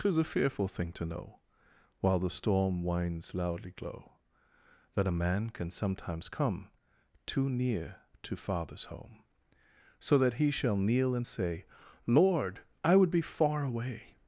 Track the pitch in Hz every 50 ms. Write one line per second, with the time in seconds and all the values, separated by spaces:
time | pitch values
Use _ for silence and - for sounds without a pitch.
0 | - 208 170 160 160 - - 175 147 139 - - 101 95 - - 87 85 85 -
1 | 85 82 82 - - - - _ _ _ _ _ _ _ _ _ _ _ _ _
2 | - 95 95 87 90 90 - - - 110 98 95 95 95 92 90 87 87 87 87
3 | 87 87 85 82 82 - - 90 87 87 85 87 - 90 - - - - - -
4 | - - _ _ _ _ _ _ _ _ _ _ _ _ - _ _ _ _ 104
5 | 95 95 87 85 85 87 92 101 110 113 - - 87 85 - - 110 98 95 -
6 | - - 82 82 - - - - 147 123 92 80 87 - _ _ _ _ _ _
7 | _ _ _ _ _ - - 139 135 135 127 123 127 127 113 87 78 73 95 -
8 | _ _ - _ - - 95 - - - 95 87 82 - - - - - 82 -
9 | - - - - _ _ _ _ _ _ _ _ _ _ _ _ _ - _ _
10 | - - 151 135 131 123 113 123 151 147 139 - - 123 104 98 95 104 120 127
11 | 131 127 123 123 117 - - - 95 87 85 82 - _ - - - - - _
12 | _ - 120 143 185 190 185 151 104 92 95 - - _ _ _ - 160 180 196
13 | 190 160 175 170 160 - - - 160 147 151 147 139 135 117 117 117 131 117 -
14 | - - - _ _